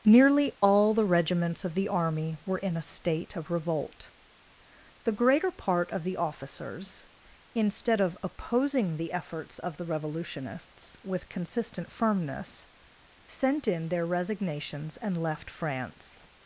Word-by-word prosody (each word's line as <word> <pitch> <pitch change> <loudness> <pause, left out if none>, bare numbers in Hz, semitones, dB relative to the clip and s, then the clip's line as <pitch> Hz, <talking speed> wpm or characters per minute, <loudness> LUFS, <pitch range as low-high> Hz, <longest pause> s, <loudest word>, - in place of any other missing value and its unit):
Nearly 275 +6 +9
all 205 +2 +7
the 225 -1 +4
regiments 170 -1 +2
of 180 -3 -3
the 195 +1 +1
army 160 -4 0
were 190 -2 -1
in 190 -2 -2
a 165 - -2
state 165 +2 -2
of 165 -1 -6
revolt. 165 -3 -2 0.9
The 230 - +2
greater 265 - +4
part 175 - 0
of 185 - -3
the 185 +1 -3
officers, 165 +4 -5 0.5
instead 220 0 +2
of 185 -3 +1
opposing 240 - 0
the 165 +1 -4
efforts 165 -2 -5
of 175 -4 -5
the 175 - -5
Revolutionists 155 -1 -4
with 190 -2 -4
consistent 195 -1 -3
firmness, 195 -10 -1 0.6
sent 275 0 +1
in 165 -5 0
their 170 -1 0
resignations 170 -5 -2
and 210 -6 -2
left 160 -2 -3
France. 130 -7 -5
180 Hz, 135 wpm, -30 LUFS, 165-210 Hz, 0.9 s, Nearly